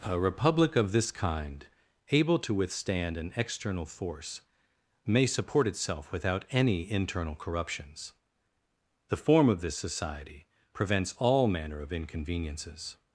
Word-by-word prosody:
"A 90 -1 -2
republic 155 - +3
of 110 -5 +3
this 115 0 +3
kind, 75 -5 -5 0.4
able 160 +4 +5
to 110 - -2
withstand 90 -2 -2
an 85 +2 -8
external 100 -7 -3
force, - - -8 0.6
may 125 +5 +5
support 135 +3 +2
itself - - -4
without 95 +1 -2
any 120 -10 +2
internal 95 -6 -2
corruptions. 80 -3 -6 1.0
The - - 0
form 150 -3 +7
of 100 -6 +2
this 85 -4 -4
society 75 +1 -6 0.3
prevents 95 -4 0
all 125 0 +5
manner 75 -5 -3
of 75 +3 -9
inconveniences." 80 0 -7
90 Hz, 130 wpm, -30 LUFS, 80-120 Hz, 1.0 s, form